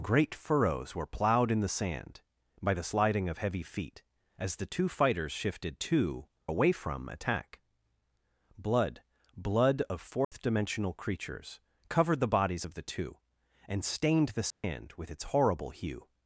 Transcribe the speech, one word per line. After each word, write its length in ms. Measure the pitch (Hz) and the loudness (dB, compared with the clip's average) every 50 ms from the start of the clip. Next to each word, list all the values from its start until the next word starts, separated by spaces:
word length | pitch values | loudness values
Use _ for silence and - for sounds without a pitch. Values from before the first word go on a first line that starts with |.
Great 320 | - - 110 139 156 - - | 2 4 4 4 4 2 -2
furrows 600 | - - - 156 147 120 90 73 64 65 - - | -14 -2 0 4 4 4 4 2 0 -4 -6 -6
were 100 | 87 78 | -6 -6
plowed 460 | - - - 104 107 113 123 123 113 | -6 -2 0 4 4 6 4 4 4
in 80 | 113 107 | 2 2
the 160 | 101 95 - | 2 0 0
sand 460 | - 107 92 80 64 50 - - - _ _ _ _ _ _ _ - | -2 -2 -2 -4 -4 -8 -12 -18 -20 _ _ _ _ _ _ _ -4
by 140 | - 98 95 | 0 0 0
the 120 | 85 82 | 0 -2
sliding 440 | - - 104 107 110 101 104 92 90 | -2 2 2 2 4 2 0 -2 -2
of 80 | 80 | -4
heavy 240 | - - 101 87 92 | -2 -4 -2 -2 -4
feet 400 | 80 - - 104 85 - _ - _ _ _ _ _ _ _ - | -6 -6 -6 -6 -6 -6 _ -20 _ _ _ _ _ _ _ -6
as 160 | 95 95 - | -6 -6 -4
the 100 | - 98 | -4 -6
two 240 | - - - 185 175 | -4 0 0 0 0
fighters 420 | - - 139 135 107 87 80 73 | 2 2 2 2 4 0 -2 -4
shifted 480 | - - - 104 - - - 85 69 _ | -6 -4 -4 -4 -4 -4 -8 -8 -6 _
to 480 | - - 165 156 107 78 65 62 - _ _ _ _ | -2 0 2 2 2 2 -2 -6 -12 _ _ _ _
away 240 | - 80 87 131 175 | -4 0 2 2 2
from 380 | 180 - - - 71 65 64 64 | 2 0 -4 -6 -6 -6 -8 -10
attack. 520 | - - - - 113 90 - _ - _ _ _ _ _ _ _ _ _ _ _ _ _ _ _ _ _ _ _ - | -10 -6 -4 -4 -4 -4 -6 _ -20 _ _ _ _ _ _ _ _ _ _ _ _ _ _ _ _ _ _ _ -20
Blood, 460 | - 95 104 117 123 110 73 64 - _ _ _ _ _ _ _ | -6 -2 2 2 4 2 2 -2 -10 _ _ _ _ _ _ _
blood 460 | 95 90 101 101 113 127 135 135 135 - _ | -6 -4 0 4 4 6 4 4 2 -2 _
of 100 | 92 87 | -4 -6
fourth 420 | - - - 123 135 _ - - | -6 -6 -2 -2 -2 _ -4 -4
dimensional 520 | - 127 113 107 104 - - 113 104 92 85 | -2 0 2 2 0 0 -2 -2 -2 -2 -4
creatures, 680 | - - - 95 - - - 67 - - - - - _ _ _ _ _ _ | -4 -4 -4 -4 -4 -4 -10 -10 -10 -12 -16 -18 -18 _ _ _ _ _ _
covered 320 | - 165 170 165 165 135 | 2 2 4 4 2 2
the 140 | 127 110 110 | 2 2 4
bodies 320 | 101 98 92 90 85 - | 2 4 2 0 -4 -6
of 100 | 85 - | -8 -10
the 80 | 85 | -10
two 360 | - - - - 85 62 - _ _ _ _ _ _ _ _ _ _ | -10 -8 -6 -6 -6 -6 -8 _ _ _ _ _ _ _ _ _ _
and 180 | - 98 101 - | -4 -2 -2 -2
stained 460 | - - - - 151 160 160 151 - | -2 -2 0 2 4 6 4 4 4
the 120 | - - | 2 -2
sand 500 | 110 - - _ - 92 73 62 - - - - | -4 -4 -4 _ -4 -4 -4 -4 -10 -14 -12 -12
with 120 | 82 - | -10 -10
its 140 | 78 - - | -8 -10 -6
horrible 460 | - - 143 139 110 90 73 73 64 | 0 4 6 6 6 4 2 -4 -10
hue. 360 | - - - 80 64 58 - _ _ _ _ | -8 -6 -6 -6 -6 -8 -12 _ _ _ _